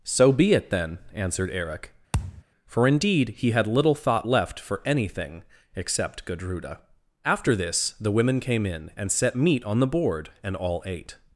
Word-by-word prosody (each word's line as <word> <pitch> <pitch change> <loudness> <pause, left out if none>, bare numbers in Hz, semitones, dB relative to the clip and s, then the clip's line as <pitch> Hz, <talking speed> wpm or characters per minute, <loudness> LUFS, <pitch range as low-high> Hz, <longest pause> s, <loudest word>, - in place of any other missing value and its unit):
"So 130 +10 +6
be 160 +9 +5
it, - - +1
then," 85 -4 -2 0.2
answered 95 -2 -3
Eric, 85 -4 -7 0.7
for 120 +2 +2
indeed 150 - +3
he 120 - +1
had 110 -2 +2
little 145 +7 +4
thought 135 -7 0
left - - +1
for - - -6
anything, 100 - -2 0.3
except - - -3
Gudruda. 90 -1 -8 0.5
After - - +2
this - - 0
the 105 -1 -1
women 120 +4 +3
came 120 -4 -1
in 85 -4 -7
and 100 -2 -5
set 125 +4 +2
meat 135 -2 +2
on 105 +4 0
the 135 0 +3
board, 80 - -1
and 95 -1 -5
all 90 -2 -4
ate. 90 -5 -10
110 Hz, 170 wpm, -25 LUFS, 90-130 Hz, 0.7 s, So